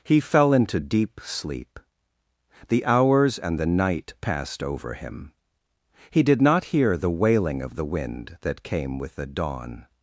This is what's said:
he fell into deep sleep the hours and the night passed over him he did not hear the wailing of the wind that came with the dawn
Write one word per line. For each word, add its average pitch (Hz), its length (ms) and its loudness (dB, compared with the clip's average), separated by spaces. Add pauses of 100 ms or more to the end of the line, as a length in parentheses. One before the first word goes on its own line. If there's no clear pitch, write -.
he 151 160 4
fell 147 340 4
into 117 260 2
deep 104 460 -2
sleep - 560 -10 (880)
the 117 160 2
hours 131 540 4
and 85 200 -2
the 80 80 0
night 90 540 0
passed 71 420 -6
over 65 300 -6
him 71 400 -14 (800)
he 156 120 2
did 131 180 4
not 151 240 4
hear 120 320 2
the 87 120 0
wailing 87 520 2
of 62 140 -10
the 76 100 -4
wind 69 560 -6
that - 220 -6
came 67 340 -4
with 67 180 -10
the 71 120 -8
dawn 64 580 -8 (180)